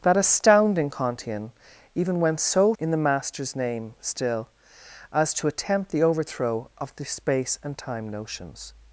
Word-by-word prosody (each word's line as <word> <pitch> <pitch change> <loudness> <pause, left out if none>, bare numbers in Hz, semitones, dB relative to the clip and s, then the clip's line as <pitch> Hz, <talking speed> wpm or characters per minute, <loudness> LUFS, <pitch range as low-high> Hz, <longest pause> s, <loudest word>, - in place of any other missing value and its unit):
That 180 +1 +5
astounding 205 -4 +6
Kantian 120 -5 -5 0.4
even 180 +1 -1
went 160 -2 +1
so 195 +6 +4
in 160 +1 -2
the 160 - +1
master's 140 -2 -1
name 115 -3 -5
still, 115 -3 -3 0.6
as 155 0 +2
to 155 - 0
attempt 195 +6 -2
the 155 -1 0
overthrow 130 -8 0
of 140 0 -10
the 145 - -10
space 130 -3 -2
and 145 -1 -8
time 115 -4 -8
notions. 105 - -11
145 Hz, 150 wpm, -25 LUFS, 120-165 Hz, 0.6 s, astounding